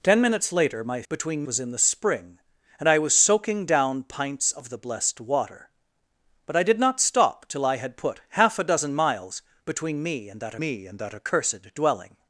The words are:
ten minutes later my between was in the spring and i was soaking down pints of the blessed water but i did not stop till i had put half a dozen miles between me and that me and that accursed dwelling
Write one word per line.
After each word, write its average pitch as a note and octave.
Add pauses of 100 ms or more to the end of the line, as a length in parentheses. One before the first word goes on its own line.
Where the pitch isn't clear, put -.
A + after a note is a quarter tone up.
ten G#3
minutes A#3
later C#3+
my A#2+
between D#3
was B2+
in B2
the B2
spring F#2 (400)
and D#3
i D#3
was D3+
soaking G#3
down C3+
pints C#3
of C3
the A#2
blessed A2+
water A#2+ (760)
but E3
i F3
did A3
not B3+
stop -
till C#3
i C3
had B2
put - (100)
half G#3+
a F#3+
dozen D3
miles A#2+ (220)
between D3
me D3
and G#2
that A2
me C3
and F#2+
that G#2
accursed -
dwelling C#3+ (120)